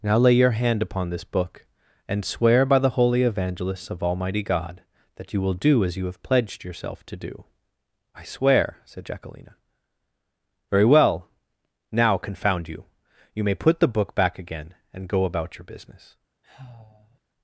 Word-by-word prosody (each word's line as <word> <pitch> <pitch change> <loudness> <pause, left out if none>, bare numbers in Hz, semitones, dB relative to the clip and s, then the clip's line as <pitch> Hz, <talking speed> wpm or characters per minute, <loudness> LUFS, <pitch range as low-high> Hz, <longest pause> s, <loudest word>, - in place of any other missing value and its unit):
Now 105 +1 +2
lay 125 +1 +6
your 125 +1 +5
hand 115 -1 0
upon 95 -4 -4
this 85 -1 -6
book, 90 -2 -5 0.4
and 100 0 -3
swear 120 +3 +3
by 135 0 +4
the 135 0 +2
Holy 120 +1 +2
Evangelists 95 -4 -3
of 85 - -8
Almighty 95 +3 -2
God 90 -2 -4 0.3
that - - -14
you 100 - -2
will 95 0 -1
do 115 +5 +3
as 90 -2 -3
you 95 - -5
have 90 0 -9
pledged 125 -6 -1
yourself 90 -1 -10
to - - -11
do." - - -12 0.7
"I - - -16
swear," 135 0 +1
said - - -16
Jacquelina. - - -13 1.1
"Very 100 +1 +5
well! 125 - +5 0.6
Now, 115 -3 +3
confound 95 -3 -3
you! - - -12 0.5
you 105 - -3
may 100 -1 +1
put 160 - +2
the - - +5
book 110 -4 -3
back 90 -2 +1
again, 80 -1 -11 0.2
and 95 0 -11
go 95 0 0
about 85 -3 -5
your - - -17
business." - - -19
100 Hz, 165 wpm, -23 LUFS, 90-120 Hz, 1.1 s, lay